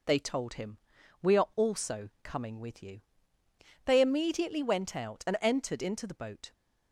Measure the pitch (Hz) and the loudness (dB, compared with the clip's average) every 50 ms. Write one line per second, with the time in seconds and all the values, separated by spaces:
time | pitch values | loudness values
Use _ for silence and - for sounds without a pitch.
0 | _ - 147 139 _ - - 135 123 117 - - 110 107 107 - _ _ _ _ | _ 2 2 2 _ -2 -4 -4 -4 -4 -8 -8 -10 -10 -10 -16 _ _ _ _
1 | - - _ _ - 180 202 202 - _ _ - 220 226 202 - - - 117 107 | -20 -20 _ _ 4 6 6 6 4 _ _ 2 2 2 2 -4 -4 -4 -6 -6
2 | 104 101 _ _ _ - - 135 120 110 110 110 113 117 117 - - 98 95 101 | -6 -12 _ _ _ -8 -6 -6 -6 -6 -8 -8 -10 -10 -12 -12 -14 -14 -14 -14
3 | _ _ _ _ _ _ _ _ _ _ _ _ - - - _ _ - 262 262 | _ _ _ _ _ _ _ _ _ _ _ _ -20 -20 -20 _ _ 4 6 6
4 | 262 262 269 302 320 339 311 - 349 - - 311 285 233 202 185 190 - - 151 | 6 6 4 2 0 0 0 0 -2 -2 -2 -4 0 0 0 0 0 -4 -6 -6
5 | 117 110 107 - - 185 190 - - 220 247 269 - - 165 117 131 185 214 - | -8 -8 -10 -6 -4 -2 -2 2 2 2 2 2 0 -4 -4 -4 -2 -4 -4 -4
6 | - 196 170 _ 117 107 104 - - - _ _ _ _ _ _ _ _ | -8 -10 -10 _ -10 -10 -10 -12 -16 -20 _ _ _ _ _ _ _ _